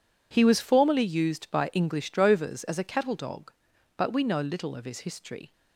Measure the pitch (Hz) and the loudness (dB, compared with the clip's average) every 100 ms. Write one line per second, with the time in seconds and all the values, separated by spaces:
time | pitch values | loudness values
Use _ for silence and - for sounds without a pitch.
0 | _ _ _ - 233 226 - 254 294 285 | _ _ _ 4 6 4 4 4 6 2
1 | 214 160 160 156 - 151 143 180 170 156 | 0 0 -2 -2 -4 -2 0 0 0 -2
2 | - - 196 202 151 123 - 165 185 269 | -4 2 4 4 0 -8 -6 -6 -4 -4
3 | 254 208 135 - 156 _ _ _ _ - | -4 -6 -8 -10 -16 _ _ _ _ -6
4 | 190 262 269 160 143 165 156 131 123 120 | -4 -2 -2 -2 -2 -6 -8 -8 -10 -10
5 | 180 - - 120 - _ _ | -12 -12 -14 -14 -14 _ _